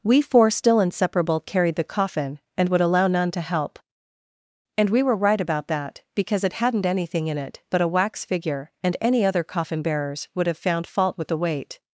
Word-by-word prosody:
We 250 +7 +5
four 240 -6 +6
still 230 +1 +4
inseparable 175 -3 +1
carried 175 -3 0
the 165 - 0
coffin, 150 -7 -3 0.2
and 180 -1 +2
would 180 -1 +3
allow 180 +2 +4
none 180 -1 +1
to 175 - -4
help. 160 -3 -3 1.0
And 210 -1 +3
we 240 +6 +3
were 255 -3 +3
right 205 +1 +2
about 160 -5 -2
that, 145 -3 -5
because 200 0 -1
it 190 -2 0
hadn't 230 -5 0
anything 175 -3 -2
in 150 -1 -3
it 140 -2 -9
but 180 - +1
a 175 - +3
wax 185 +5 0
figure, 155 -5 -4
and 180 -1 0
any 235 -2 +3
other 185 -3 +1
coffin 160 -2 -4
bearers 145 -2 -3
would 180 -1 -1
have 170 -2 -1
found 170 -1 -1
fault 190 -2 0
with 160 - -5
the 165 - 0
weight. 155 -4 -4
180 Hz, 205 wpm, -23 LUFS, 160-195 Hz, 1.0 s, four